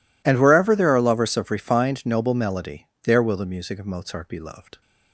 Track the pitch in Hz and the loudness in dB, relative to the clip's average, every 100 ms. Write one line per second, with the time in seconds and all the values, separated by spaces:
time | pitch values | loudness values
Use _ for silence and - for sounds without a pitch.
0 | _ _ 151 127 139 156 196 208 175 131 | _ _ 0 4 6 6 4 2 4 4
1 | 120 113 110 - 98 104 - 120 131 135 | 2 0 0 -2 -4 -6 0 0 0 -4
2 | 120 113 117 123 107 92 85 73 _ _ | -2 -2 0 -2 -2 -4 -8 -14 _ _
3 | - 120 113 98 92 92 - 95 98 90 | 2 2 2 -2 -4 -8 -8 -10 -8 -10
4 | 85 85 80 85 80 - _ - _ _ | -10 -14 -12 -12 -12 -18 _ -20 _ _
5 | _ | _